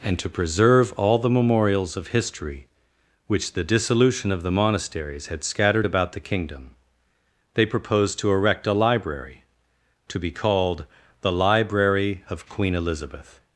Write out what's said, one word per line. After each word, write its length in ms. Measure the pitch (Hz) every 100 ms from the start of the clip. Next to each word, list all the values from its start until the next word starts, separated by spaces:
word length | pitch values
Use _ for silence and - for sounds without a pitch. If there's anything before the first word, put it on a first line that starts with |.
And 140 | 107 90
to 120 | 92
preserve 640 | - 85 82 113 127 120
all 260 | - 101 113
the 100 | 120
memorials 640 | 123 120 113 104 98 90
of 120 | - -
history 600 | 117 - - 78 69 - _ _ _ _ _ -
which 260 | 101 -
the 100 | -
dissolution 680 | 82 110 - 120 131 123 98
of 100 | 95
the 100 | 87
monasteries 760 | 95 107 101 - 82 76 71 -
had 160 | 82
scattered 440 | - - 104 107
about 300 | 104 95 87
the 60 | -
kingdom, 560 | - 98 80 71 65 _ _ _ _ _ _ _ _
they 100 | -
proposed 540 | 110 110 - 104 101 -
to 120 | 104
erect 360 | 98 104 92 -
a 60 |
library, 720 | 101 113 120 85 69 64 65 _ _ _ _ _ _ -
to 120 | 92
be 120 | 85
called 540 | - 107 98 92 82 78 _ _ _
"The 120 | 98
Library 920 | 90 95 110 104 101 98 98 101 92 -
of 180 | 87 -
Queen 280 | - 95
Elizabeth." 680 | 87 85 78 71 69 - - _